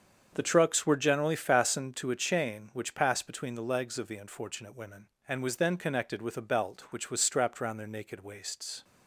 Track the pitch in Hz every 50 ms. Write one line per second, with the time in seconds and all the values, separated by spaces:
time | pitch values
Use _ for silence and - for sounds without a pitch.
0 | _ _ _ _ _ _ - - 135 - - 170 165 160 - - - 156 147 135
1 | 127 151 143 143 147 156 160 - - - 135 123 117 - - 143 135 131 127 -
2 | - 127 123 - - - 185 170 151 120 104 107 107 107 - 127 113 - - -
3 | 151 135 120 - - - 127 - - 127 120 117 113 123 127 127 131 117 - 127
4 | 110 98 110 101 101 101 - - 117 104 - - 113 101 120 127 110 101 101 98
5 | 104 _ _ _ _ - 135 131 127 127 120 - 170 170 180 175 - 165 139 123
6 | 113 - - 101 110 113 - 127 113 107 127 113 101 92 104 - - - - 117
7 | - - 131 117 - - - 143 123 117 - - 123 113 110 110 107 107 107 107
8 | 104 - 120 98 95 101 104 101 98 - - _ - - - - - _ _ _
9 | _